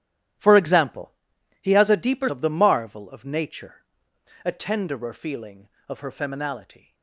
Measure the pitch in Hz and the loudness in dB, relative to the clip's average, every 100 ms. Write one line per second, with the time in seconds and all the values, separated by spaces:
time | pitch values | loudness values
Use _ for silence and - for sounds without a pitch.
0 | _ _ _ _ 208 208 156 175 135 104 | _ _ _ _ 6 6 6 2 2 -6
1 | 87 _ _ _ _ _ 190 196 208 202 | -18 _ _ _ _ _ 2 4 4 2
2 | 233 262 262 135 156 156 202 135 113 107 | 0 -2 -4 -2 -4 2 2 2 -2 -14
3 | 101 131 135 151 156 - 95 - _ _ | -16 -14 -8 -6 -6 -10 -16 -20 _ _
4 | _ _ _ - 185 175 - 214 185 127 | _ _ _ -8 -8 -6 -6 -4 -4 -6
5 | 117 - 160 131 107 98 98 _ - 131 | -8 -10 -10 -8 -12 -18 -20 _ -12 -10
6 | 143 - 143 139 147 123 95 - _ _ | -10 -8 -8 -6 -8 -8 -14 -20 _ _